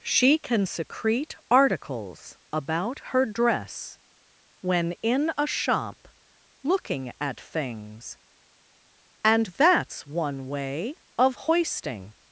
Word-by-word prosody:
She 275 +5 +6
can 230 -9 +1
secrete 220 - -2 0.2
articles 130 - +2 0.2
about 165 - -2
her 260 0 +4
dress 235 +2 -1 0.6
when 175 -2 +1
in 265 +8 +2
a 295 - +2
shop 295 - -1 0.6
looking 140 - -1
at 145 -3 -3
things, 115 -7 -7 1.1
and 225 0 +5
that's 305 - +3
one 145 -4 -4
way 145 - -4 0.2
of 260 +5 +2
'hoisting.' 125 - 0
185 Hz, 95 wpm, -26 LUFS, -, 1.1 s, She